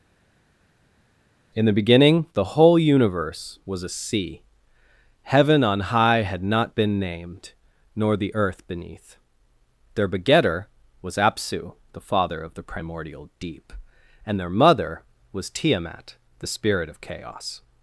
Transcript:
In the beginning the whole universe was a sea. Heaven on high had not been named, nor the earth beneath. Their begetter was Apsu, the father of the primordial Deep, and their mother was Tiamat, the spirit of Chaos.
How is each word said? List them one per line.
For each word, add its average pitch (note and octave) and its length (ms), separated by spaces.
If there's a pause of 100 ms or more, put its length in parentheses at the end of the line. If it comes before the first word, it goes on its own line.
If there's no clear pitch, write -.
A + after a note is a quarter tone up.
(1500)
In A2 100
the A2 80
beginning C3+ 600
the G2 220
whole E3 240
universe G#2+ 840
was F#2 200
a F2+ 60
sea. F2 520 (840)
Heaven C#3+ 400
on G2+ 180
high A2+ 420
had F#2+ 180
not A2 320
been G#2 260
named, F2 520 (440)
nor G#2+ 220
the F#2+ 160
earth G2+ 340
beneath. E2+ 500 (760)
Their G#2 140
begetter G2 600 (360)
was F#2 140
Apsu, G2+ 560 (200)
the - 80
father E2+ 400
of E2 140
the F2 80
primordial D#2+ 640 (100)
Deep, - 320 (540)
and G#2 140
their F2 100
mother G2 540 (280)
was F#2+ 200
Tiamat, F#2 640 (240)
the - 80
spirit F#2 420
of - 120
Chaos. - 600 (220)